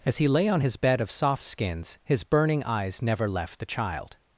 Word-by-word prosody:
As 130 -3 +1
he 150 - +4
lay 155 +8 +4
on 185 -7 +2
his 135 -7 0
bed 130 +1 +3
of 110 - -2
soft 140 -3 0
skins 85 -7 -2
his - - +1
burning 155 -1 +2
eyes 105 -2 -3
never 110 -2 0
left 90 -4 -5
the - - -9
child. - - -5
130 Hz, 220 wpm, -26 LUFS, 105-145 Hz, -, he